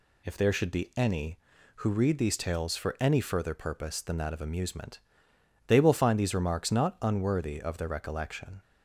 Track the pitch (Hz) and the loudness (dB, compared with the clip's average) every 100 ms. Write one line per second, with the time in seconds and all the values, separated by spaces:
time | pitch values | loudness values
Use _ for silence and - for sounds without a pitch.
0 | _ _ 107 - 101 98 90 87 - - | _ _ -12 0 2 2 -2 -2 -4 -2
1 | 123 85 78 85 _ _ - - 110 104 | 0 0 -4 -10 _ _ -20 -4 -2 2
2 | 131 147 110 - 95 85 82 - - - | 2 2 0 -2 -2 -2 -2 -4 -4 0
3 | 135 151 - 92 82 78 82 78 78 - | 2 2 0 -2 -4 -6 -6 -6 -8 -8
4 | - 82 78 76 78 85 90 76 - - | -6 -4 -4 -6 -6 -4 -6 -8 -14 -18
5 | _ _ _ _ _ _ - 120 156 139 | _ _ _ _ _ _ 4 8 8 6
6 | 123 107 98 95 87 82 - 110 165 - | 4 4 2 2 0 0 0 2 0 0
7 | 110 104 95 95 78 76 80 82 82 76 | -2 0 0 0 -2 -6 -8 -6 -6 -6
8 | - 78 78 - - 95 _ _ | -4 -6 -6 -10 -14 -18 _ _